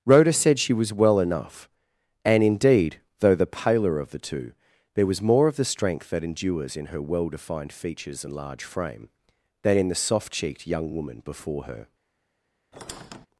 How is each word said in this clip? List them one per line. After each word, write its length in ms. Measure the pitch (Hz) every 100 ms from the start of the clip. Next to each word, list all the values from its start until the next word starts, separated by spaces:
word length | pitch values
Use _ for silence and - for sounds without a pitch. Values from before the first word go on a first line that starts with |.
Rhoda 300 | - 139 160
said 240 | 156 156 135
she 160 | -
was 180 | 113 110
well 280 | 101 107 101
enough; 500 | 87 82 - - - _ _ _ _ _
and, 160 | 107 110
indeed, 600 | 107 104 135 120 80 - _ _
though 160 | 101
the 380 | 92 92 - 117
paler 260 | 117 98 76
of 100 | 71
the 80 | 69
two, 360 | - 73 60 _ _ _ _
there 100 | -
was 160 | 98 92
more 260 | 107 120 156
of 100 | 143
the 140 | 127
strength 380 | - 98 80 -
that 140 | 87
endures 520 | 82 80 95 85 65
in 120 | 76 73
her 140 | 80
well 280 | 73 87 82
defined 420 | 73 - 80 71
features 540 | - 87 78 - 69
and 80 | 69
large 320 | 71 71 64
frame, 460 | - - 82 55 55 _ _ _ _ _
than 140 | 107 98
in 120 | 92
the 140 | 87
soft 280 | - 107 -
cheeked 340 | - 78 69
young 300 | 80 82 80
woman 240 | 80 73 58
before 380 | 73 76 - 71
her. 260 | 65 57 57 _ _ _ _ _ _ _ _ - - - - - _